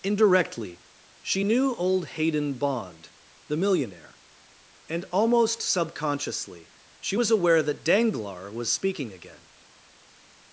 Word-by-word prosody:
Indirectly, 185 - +2 0.4
she 195 - 0
knew 250 +6 +2
old 185 -3 0
Hayden 155 -3 -1
Bond, 120 - -5 0.4
the 150 - -2
millionaire, 140 - -1 0.7
and 170 +2 -4
Almost 230 +3 +3
subconsciously 145 - -2 0.3
she 200 - -2
was 230 +1 +2
aware 175 -6 +5
that 150 -1 -4
Danglar 105 - +1
was 115 0 -4
speaking 145 - -1
again. 90 - -19
165 Hz, 110 wpm, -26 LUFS, 120-200 Hz, 0.7 s, aware